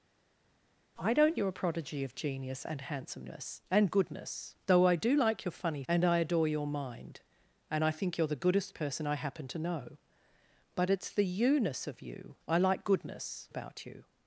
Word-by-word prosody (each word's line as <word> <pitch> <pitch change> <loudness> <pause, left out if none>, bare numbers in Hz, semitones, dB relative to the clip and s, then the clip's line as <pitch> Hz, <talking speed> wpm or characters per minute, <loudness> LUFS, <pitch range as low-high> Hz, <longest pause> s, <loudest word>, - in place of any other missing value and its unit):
I 230 - +2
don't 305 +4 +5
you're 200 - +1
a - - -2
prodigy 165 -6 -3
of 135 - -8
genius 135 -2 -5
and 145 -3 -5
handsomeness, 130 - -8
and 205 0 +5
goodness, 195 -1 -2
though 185 -2 +7
I 180 - +6
do 235 - +2
like 225 -7 +2
your 180 - -2
funny 155 -6 -3
and 170 +1 +3
I 170 -1 +5
adore 165 -1 +2
your 150 -1 -1
mind, 140 -5 -7 0.5
and 155 0 +1
I 155 - +5
think 175 +3 -2
you're 165 -2 +2
the 150 - -2
goodest 190 +5 +1
person 150 0 -3
I 150 - +1
happen 145 -1 -6
to 160 - -6
know. 160 -6 -4 0.8
But 180 +1 +1
it's 195 -1 +1
the 205 - +2
you 230 +10 +3
ness 185 - -1
of - - -8
you - - -11
I 165 - +4
like 190 +1 +3
goodness 195 -1 -2
about - - -9
you." - - -14
170 Hz, 190 wpm, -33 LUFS, 145-190 Hz, 0.8 s, though